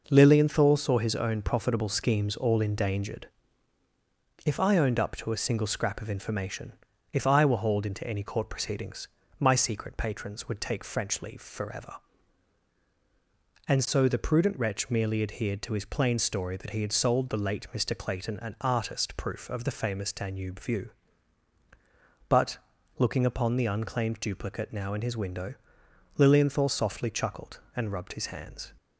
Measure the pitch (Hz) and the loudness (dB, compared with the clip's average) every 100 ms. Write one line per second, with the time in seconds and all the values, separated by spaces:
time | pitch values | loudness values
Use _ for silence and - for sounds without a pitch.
0 | - 139 143 147 151 - 147 147 - 123 | 6 10 10 10 6 6 6 6 2 2
1 | 113 107 113 110 104 120 - 113 107 - | 2 0 0 0 0 0 2 0 0 0
2 | - 107 104 - 123 113 107 104 101 98 | 0 2 0 0 2 2 2 2 0 0
3 | 101 - - _ _ _ _ _ _ _ | -2 -8 -14 _ _ _ _ _ _ _
4 | _ _ _ _ - - 190 196 139 117 | _ _ _ _ -4 0 2 4 4 2
5 | 104 - - 113 - 113 107 - 107 - | 0 -4 -4 -4 -2 0 0 -2 -2 -4
6 | 107 98 - 104 95 - - - _ _ | -6 -4 -2 -4 -4 -8 -12 -16 _ _
7 | _ 143 135 143 151 113 110 104 104 98 | _ -2 4 4 4 2 2 0 -2 -6
8 | - 104 101 113 104 - - 101 98 - | -6 -6 -2 -4 -4 -8 -6 -6 -8 -10
9 | - _ _ _ 135 127 - 104 - - | -16 _ _ _ 2 4 0 -4 -8 -6
10 | 113 104 104 104 - 107 - 104 - 123 | -4 -4 -10 -10 -8 -8 -4 -6 -4 -6
11 | 101 - - 107 - - - - - - | -4 -6 -8 -12 -16 -10 -8 -8 -12 -18
12 | _ _ _ _ _ _ _ _ _ _ | _ _ _ _ _ _ _ _ _ _
13 | _ _ _ _ _ _ - 135 - 143 | _ _ _ _ _ _ 0 0 2 2
14 | 131 120 - 156 190 147 113 101 - 117 | 4 2 2 4 4 0 -4 -2 -2 0
15 | 110 110 107 - 104 101 - 107 - - | 2 0 -2 -2 -2 -2 -2 -4 -4 0
16 | 131 117 - 104 90 95 - 110 104 - | 0 2 0 -2 -4 -6 -6 -4 -2 0
17 | 123 123 131 107 101 104 - 110 - 113 | 2 2 0 -2 -2 -4 -6 -6 -4 -4
18 | - 95 101 104 - - 131 123 - - | -4 -6 -6 -8 -8 -4 0 0 -2 -6
19 | - - - - - 120 123 - 107 98 | -6 -4 -6 -8 -8 -4 -4 -2 -4 -2
20 | 98 - 98 95 95 95 - 110 107 _ | -6 -6 -6 -6 -6 -6 -4 -4 -4 _
21 | _ _ _ _ _ _ _ - _ _ | _ _ _ _ _ _ _ -20 _ _
22 | _ _ _ 131 135 - _ _ _ - | _ _ _ 2 2 -8 _ _ _ -2
23 | 123 135 123 - 120 123 117 101 113 - | 0 2 0 2 0 2 0 0 -2 -2
24 | 113 110 110 95 101 - 104 104 98 104 | -2 -2 -6 -4 -6 -6 -6 -6 -4 -4
25 | 120 117 92 92 95 139 _ _ _ _ | -4 -4 -4 -4 -8 -10 _ _ _ _
26 | _ - 139 143 143 147 139 - 107 - | _ 4 6 6 4 0 -2 0 -2 -2
27 | 117 - 104 - - - - - 110 98 | -4 -2 -4 -6 -16 -18 -10 -6 -4 -4
28 | 90 - - 80 76 - - - _ | -6 -10 -8 -10 -12 -14 -16 -18 _